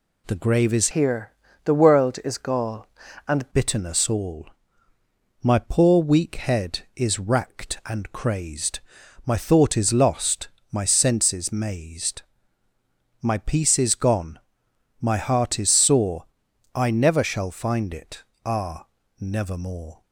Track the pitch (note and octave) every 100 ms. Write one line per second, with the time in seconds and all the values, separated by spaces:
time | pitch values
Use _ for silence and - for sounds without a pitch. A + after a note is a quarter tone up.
0 | _ _ - G2 A2+ A#2 A#2+ A#2 - D#3+
1 | C#3 A#2+ G#2 _ _ _ - D3 D#3+ D3
2 | B2+ - C#3 - - B2+ A2+ A2 - _
3 | - - - D3 B2+ C#3 - A2 F2+ -
4 | - G#2+ F#2+ D#2 - _ _ _ _ _
5 | _ _ _ _ B2 A#2+ - - E3+ F3+
6 | D3+ D3+ E3+ - - A#2+ F2+ - - -
7 | A#2+ G2+ G2 B2 - - - - - A2+
8 | F#2+ - B2 G2 E2+ D#2 - - - -
9 | - - - A2+ - E3 C#3+ A#2+ G2+ A#2
10 | C3 - - - - _ _ G#2 G2 -
11 | C3 A#2 - F#2 E2+ G#2+ A2 F#2 D#2+ E2
12 | - - _ _ _ _ _ _ _ _
13 | _ _ A2+ A2 - D#3 D#3 - B2 -
14 | B2+ G#2+ D#2+ D#2 _ _ _ _ _ _
15 | A#2 G#2+ - B2+ A#2+ - G2+ - - C3+
16 | G2 E2 - _ _ _ _ B2+ B2 A2+
17 | C#3+ D#3+ A#2 - F#2+ - A#2 A#2 G2+ E2
18 | - - _ _ A#2 A2+ F2+ D#2 - _
19 | _ _ G2 G#2 F#2+ F2+ F#2 F2+ D#2+ -
20 | _